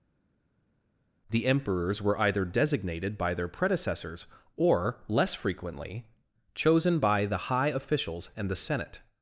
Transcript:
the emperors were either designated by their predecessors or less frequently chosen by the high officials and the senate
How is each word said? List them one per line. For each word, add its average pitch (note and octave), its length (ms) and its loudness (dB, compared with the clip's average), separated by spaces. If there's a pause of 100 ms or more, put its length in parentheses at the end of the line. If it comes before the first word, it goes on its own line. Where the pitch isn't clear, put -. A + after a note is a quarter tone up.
(1300)
the A2 160 2
emperors G2+ 540 2
were G2+ 180 2
either G2+ 260 2
designated G2 720 -2
by F2+ 180 0
their F2 140 -4
predecessors F2 760 -4 (300)
or A#2+ 500 2
less C3+ 280 2
frequently F2+ 760 -6 (420)
chosen E3 460 4
by G#2 260 4
the G2+ 240 -2
high C3 200 2
officials B2+ 680 -2
and G2+ 160 -2
the F#2 40 0
senate - 480 -4 (180)